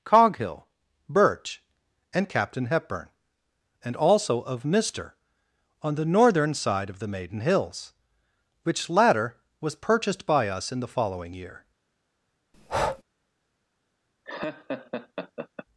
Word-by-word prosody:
Coghill, 225 +1 +5 0.4
Birch, - - +2 0.5
and 185 +2 +1
Captain 130 -9 -2
Hepburn, 160 +6 -3 0.7
and 120 0 -6
also 180 - +4
of 130 0 -8
Mister 220 +8 0 0.7
on 150 -1 -2
the 155 +1 -2
northern 165 -5 +5
side 100 -8 -2
of 95 -2 -14
the 110 - -7
Maiden 95 +1 -8
Hills, - - -1 0.7
which 165 0 -2
latter 170 - +4 0.2
was 155 -1 -5
purchased 220 +3 0
by 145 -8 +3
us 95 +3 -5
in 130 - -5
the 125 - -5
following 90 -7 -4
year. 90 -1 -15
150 Hz, 105 wpm, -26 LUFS, -, 0.7 s, Coghill